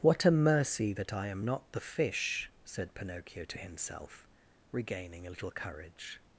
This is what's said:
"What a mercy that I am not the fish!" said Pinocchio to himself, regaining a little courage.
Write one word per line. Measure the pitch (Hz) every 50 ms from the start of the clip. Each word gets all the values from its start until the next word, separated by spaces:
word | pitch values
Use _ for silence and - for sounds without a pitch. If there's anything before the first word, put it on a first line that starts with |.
"What | - 160 165 - -
a | 180
mercy | 165 156 151 156 151 147 139 - - - 113 104
that | 98 101 98 -
I | 110 98 98
am | 101 98 95 104
not | 120 131 135 - _
the | - -
fish!" | - - - - 151 107 - - - - - - - - _ - -
said | - - - 90 85 _
Pinocchio | - 104 92 87 87 - - - 90 82
to | - -
himself, | - - 92 82 - - - 82 76 76 - - - - - _ _ _ _ _ _ _ _
regaining | - 123 117 - 104 92 90 87 87 85 90
a | 87
little | 90 - - 90
courage. | - - - 98 78 73 85 82 - - - - - - - _ _